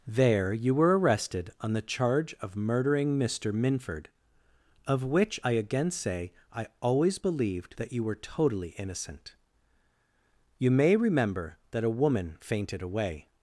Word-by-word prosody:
There 110 -6 +3
you 120 +4 +1
were 165 +6 +6
arrested 105 - +1
on 110 -1 -3
the 110 - -1
charge 125 +8 0
of 105 -2 -10
murdering 140 +7 +1
Mister 110 -3 -1
Minford 125 - -2 0.8
of 135 -1 +1
which, 180 +11 +2
I 125 - +1
again 125 +9 0
say, 90 - -4 0.2
I 115 -2 -7
always 145 +10 +2
believed 120 - -3
that 115 +2 -8
you 120 -2 -2
were 110 -2 -3
totally 100 - -2
innocent. 95 -3 -9 1.2
You 125 -1 +3
may 150 +10 +7
remember 105 - 0
that 115 -1 -3
a 115 - +2
woman 115 - 0
fainted 100 -4 -5
away. 90 -4 -5
115 Hz, 145 wpm, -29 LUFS, 105-140 Hz, 1.2 s, may